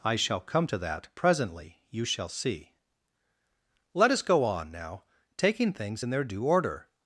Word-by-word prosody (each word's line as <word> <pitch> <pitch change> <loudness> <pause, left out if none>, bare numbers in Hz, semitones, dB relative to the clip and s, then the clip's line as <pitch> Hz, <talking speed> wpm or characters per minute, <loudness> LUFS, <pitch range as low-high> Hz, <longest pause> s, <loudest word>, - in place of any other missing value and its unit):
I 110 +1 +1
shall 110 -3 +1
come 160 - 0
to 105 - -3
that, 85 -3 -7
presently 95 - 0
you 115 +1 -5
shall - - -2
see. - - -5 1.2
Let - - +6
us - - +3
go - - +4
on, 80 0 -3
now, 85 -1 -12 0.3
taking 210 +2 +2
things 110 +3 -7
in 125 - -4
their 135 +2 0
due 110 -2 -6
order. 180 +5 +1
115 Hz, 170 wpm, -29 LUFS, -, 1.2 s, Let